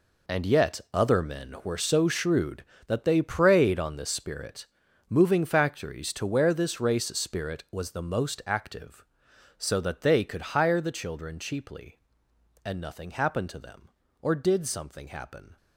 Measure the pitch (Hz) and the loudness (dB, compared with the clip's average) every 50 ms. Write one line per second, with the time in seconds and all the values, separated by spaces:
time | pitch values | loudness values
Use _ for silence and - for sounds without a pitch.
0 | _ _ _ _ _ - 92 92 85 95 123 156 113 - - - - _ - 87 | _ _ _ _ _ -4 -4 -2 2 4 4 4 4 2 0 -12 -14 _ 2 2
1 | 113 123 123 92 82 76 71 67 65 64 65 - - 95 85 - - - 156 156 | 4 6 4 4 4 -2 -6 -8 -10 -12 -14 -10 -8 -6 -4 -4 0 2 4 4
2 | 165 170 - - - 175 170 127 80 71 - - - _ - - - - 113 - | 4 4 0 0 2 4 4 4 4 2 -4 -10 -16 _ -20 -20 -4 -4 -4 0
3 | _ 165 160 165 156 - - - 165 185 196 185 139 95 92 85 82 78 76 71 | _ 2 2 2 2 0 0 4 6 8 8 8 6 4 4 0 -2 -4 -4 -6
4 | 71 - - - _ - 73 - - - - - - _ _ _ _ _ _ _ | -6 -6 -6 -6 _ -8 -10 -8 -10 -12 -12 -16 -20 _ _ _ _ _ _ _
5 | _ _ 110 143 185 180 196 175 160 - - 156 147 143 - - - 71 - - | _ _ 4 4 6 6 4 0 2 2 2 2 2 2 -2 -8 -12 -12 -10 -8
6 | 147 - - - 107 98 104 127 151 170 170 156 170 165 - - 120 117 117 117 | -8 -8 -6 -4 -4 0 2 4 4 4 2 2 -2 -4 -2 0 0 2 2 2
7 | - - - - - - - 90 78 78 80 - - _ - 92 90 - - 87 | -2 -4 -4 -6 -6 -4 -4 -6 -6 -6 -8 -10 -12 _ -8 -6 -6 -6 -6 -8
8 | 85 85 90 113 139 143 - - - 95 104 107 - - - - - - - - | -6 -2 -2 -2 -2 -2 -6 -10 -4 -4 -4 -4 -4 -8 -16 -14 -16 -16 -20 -20
9 | _ _ _ _ _ _ _ _ - _ _ _ - - 107 95 87 90 82 _ | _ _ _ _ _ _ _ _ -20 _ _ _ -4 -2 -2 0 0 -2 -6 _
10 | - 143 160 123 98 - - 87 - - - 143 160 170 170 175 156 165 - - | 2 2 2 2 2 -2 -8 -10 -10 -4 0 0 2 2 2 0 -2 -4 -8 -6
11 | - 87 80 76 80 80 80 82 - - 143 143 139 - - 64 62 - _ _ | -8 -8 -8 -8 -10 -10 -10 -10 -8 -8 -8 -8 -8 -10 -16 -16 -16 -18 _ _
12 | _ _ _ _ _ _ _ _ _ _ _ _ _ 101 95 90 82 73 - - | _ _ _ _ _ _ _ _ _ _ _ _ _ -8 -6 -6 -8 -10 -10 -12
13 | 80 87 - - 139 156 - 120 92 76 - 78 - - - - - - _ _ | -14 -10 -4 -2 -2 0 0 -2 -6 -6 -10 -14 -16 -16 -20 -20 -20 -20 _ _
14 | _ _ _ _ - 147 165 147 131 185 190 190 160 - - 92 78 73 - 71 | _ _ _ _ -2 0 0 2 2 2 2 2 0 -4 -6 -6 -8 -10 -14 -16
15 | 71 71 - 73 62 - - 53 50 50 - _ _ _ _ | -16 -12 -12 -12 -12 -12 -14 -18 -18 -20 -20 _ _ _ _